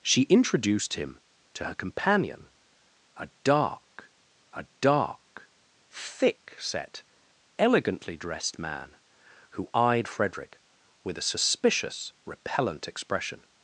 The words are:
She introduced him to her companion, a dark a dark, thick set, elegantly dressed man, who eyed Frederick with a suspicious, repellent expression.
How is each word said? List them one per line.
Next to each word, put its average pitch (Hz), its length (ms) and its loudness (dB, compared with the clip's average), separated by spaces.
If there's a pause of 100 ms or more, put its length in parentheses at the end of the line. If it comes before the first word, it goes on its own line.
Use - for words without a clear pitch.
She - 220 4
introduced 139 720 4
him 69 240 -8 (340)
to - 120 -10
her 87 100 -8
companion, 120 720 -2 (680)
a - 120 -12 (140)
dark - 640 0 (440)
a 78 120 -12 (140)
dark, - 680 2 (420)
thick - 680 -2
set, - 460 -8 (540)
elegantly 131 600 2
dressed 82 420 -8
man, 73 380 -10 (540)
who 92 220 -8
eyed 120 340 2
Frederick - 520 -4 (440)
with 90 140 -6
a - 120 -4
suspicious, - 840 -2 (140)
repellent - 600 -4
expression. - 560 -6 (200)